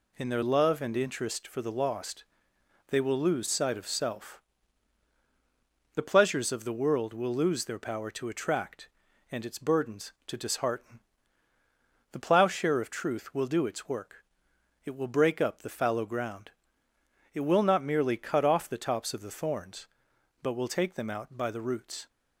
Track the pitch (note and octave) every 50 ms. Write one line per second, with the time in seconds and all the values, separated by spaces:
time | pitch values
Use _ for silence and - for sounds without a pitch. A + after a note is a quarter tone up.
0 | _ _ _ - C3+ B2 B2 A#2+ A#2 A#2+ C3 C#3+ D3+ D#3+ D#3+ C#3+ C#3+ - - B2
1 | C3 C3 - - B2+ A2+ - - - - - C3 A2+ A2+ A2 B2 C#3 C#3 A#2 G2
2 | F#2 - - - - _ _ _ _ _ _ _ _ _ _ _ _ _ - C#3
3 | C3 C3+ C3+ C3 D3 F3+ E3+ B2+ G#2+ - - - D3 C3 A#2 G#2 - - - -
4 | C#3+ A#2+ G#2 G#2+ - - - - _ _ _ _ _ _ _ _ _ _ _ _
5 | _ _ _ _ _ _ _ _ _ _ _ _ _ _ _ _ _ _ _ -
6 | D3+ - - F#3+ G#3 G3 - C#3+ A#2 - C3 A#2 G#2+ A#2+ A2+ A#2 C3 D3+ D3+ B2+
7 | A2+ A2 A2 A2+ A#2+ B2 A#2+ C3 D#3 F#3 E3 B2 - - A#2 G2+ - - A2+ A2
8 | A2 A2 - - B2+ A#2 A2 - - - D#3 B2 F#2+ - - - - _ _ _
9 | _ _ _ _ _ _ - A#2+ A2 A#2 - - B2+ D3 D#3+ D#3+ D3 B2 G#2 G2+
10 | - - _ _ _ - - A#2 - A2 - - - B2+ A#2+ B2 _ _ A#2 -
11 | _ _ _ _ _ _ _ _ _ _ _ _ _ _ _ _ _ _ _ _
12 | _ _ - C#3 - - E3+ F3 G3 F#3 - - - E3 C#3+ B2+ A2 - - -
13 | - E3 A#2+ G#2+ - - - C#3 C3+ B2+ D3+ E3+ C#3+ G#2+ - - - - C3+ G#2+
14 | G2 _ - - _ _ _ _ _ _ _ _ _ _ _ _ _ D3 C3 C3+
15 | C3+ B2 A#2+ C#3+ D3+ E3 D#3+ - D#3 A2+ - _ - - - - B2+ A#2 A#2 A#2
16 | A2 G#2 A#2 A#2+ A#2+ A2+ G2+ G2 G#2 - _ _ _ _ _ _ _ _ _ _
17 | _ _ _ _ _ _ _ D3 C#3 D3 F3 G#3 G#3 F#3+ F#3+ F3 C3+ C#3+ D3+ D3+
18 | C#3 B2+ A#2+ - - - - D3+ C#3 C#3+ D#3+ E3+ - - C3 A2+ - - B2 A2+
19 | - - - G#2+ G2+ G#2 - - - D#3 D3 G#2+ - F#2+ - - - _ _ _
20 | _ _ _ _ _ _ _ _ - C3 A#2+ B2 B2+ A#2+ - - F#3 F3+ - -
21 | A#2 A2 G#2 G#2 A#2+ _ C3 A#2+ B2 A#2 A2 A#2 A2+ B2 B2+ A2+ _ - - -
22 | - _ _ _ _ _ _ _